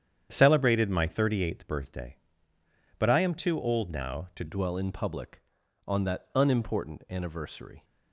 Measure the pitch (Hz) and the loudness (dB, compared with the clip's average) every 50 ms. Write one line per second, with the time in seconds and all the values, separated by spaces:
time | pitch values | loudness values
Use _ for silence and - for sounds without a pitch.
0 | _ _ _ _ _ _ - - 139 143 156 147 131 123 117 110 113 98 95 85 | _ _ _ _ _ _ 4 6 6 6 6 6 4 2 4 4 2 2 2 2
1 | 82 82 - - 107 107 107 98 90 82 82 - - - 78 71 67 - - - | 2 0 0 -2 0 0 0 0 -2 -2 -4 -6 -6 -6 -4 -4 -4 -6 -10 -10
2 | 62 62 - _ _ _ _ _ _ _ _ _ _ _ _ _ _ _ _ _ | -10 -10 -14 _ _ _ _ _ _ _ _ _ _ _ _ _ _ _ _ _
3 | 110 110 127 160 185 180 170 - - 175 165 147 - 117 120 117 107 90 80 69 | 2 4 4 4 2 0 -2 -2 -2 -2 -2 0 0 0 0 0 0 -2 -4 -6
4 | 65 67 64 78 92 90 _ - 90 76 - 98 95 90 90 92 95 95 - - | -4 -4 -6 -8 -8 -10 _ -10 -10 -6 -2 -2 -2 -2 -2 -2 -2 -4 -4 -4
5 | - 95 80 73 64 - - _ _ _ _ _ _ _ _ _ _ - 101 101 | -4 -4 -4 -6 -10 -10 -16 _ _ _ _ _ _ _ _ _ _ -2 0 0
6 | 98 92 90 - - _ _ 131 143 143 131 120 110 - 110 98 65 71 78 - | 0 0 -2 -4 -8 _ _ 2 4 4 4 2 0 -2 -4 -4 -4 -6 -12 -14
7 | - - 95 90 87 85 78 82 76 - - - 58 50 - - _ _ _ _ | -12 -8 -6 -6 -6 -6 -6 -8 -8 -8 -10 -14 -14 -16 -18 -20 _ _ _ _
8 | _ _ | _ _